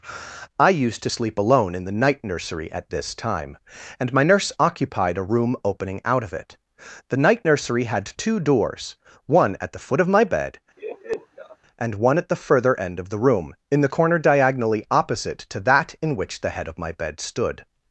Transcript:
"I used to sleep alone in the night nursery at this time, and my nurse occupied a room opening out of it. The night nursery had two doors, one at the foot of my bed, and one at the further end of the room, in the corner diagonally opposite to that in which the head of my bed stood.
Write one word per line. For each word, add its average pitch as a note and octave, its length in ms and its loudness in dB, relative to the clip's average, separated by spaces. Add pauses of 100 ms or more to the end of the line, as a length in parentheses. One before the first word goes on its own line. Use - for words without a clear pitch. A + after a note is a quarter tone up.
(560)
"I D#3+ 140 6
used C3 320 0
to A#2 80 -2
sleep A2+ 280 -4
alone G#2 380 4
in F#2 80 -6
the F#2 80 -6
night C3 320 0
nursery E2+ 480 -6
at - 180 -8
this D#2 240 -6
time, D#2 440 -6 (420)
and B2+ 140 -4
my C3+ 100 4
nurse F#3+ 340 2
occupied G#2+ 600 0
a F#2+ 60 -4
room A#2 420 0
opening F#2+ 400 -4
out A#2+ 180 0
of F2+ 100 -10
it. - 240 -12 (520)
The B2 80 -2
night F3+ 280 2
nursery B2+ 420 0
had G#2+ 200 -4
two - 340 -4
doors, C3 580 0 (280)
one B2+ 340 4
at - 140 -10
the - 80 -14
foot C#3+ 200 0
of E3+ 60 4
my G3+ 160 4
bed, C#2 360 -2 (1200)
and A#2 180 -4
one B2+ 220 4
at F3 120 -4
the E3+ 100 -2
further B2+ 400 4
end F2+ 200 -6
of F#2 100 -12
the G#2 100 -6
room, G2 340 2 (140)
in D3 120 2
the C#3 100 2
corner E3 300 2
diagonally C3 680 2
opposite B2+ 520 -2 (100)
to - 80 -10
that C3 420 2
in D#3 140 -2
which F#2 260 -6
the F2+ 100 -2
head E2 180 -8
of D#2+ 100 -12
my E2 140 -6
bed D#2 260 -8
stood. - 460 -4 (260)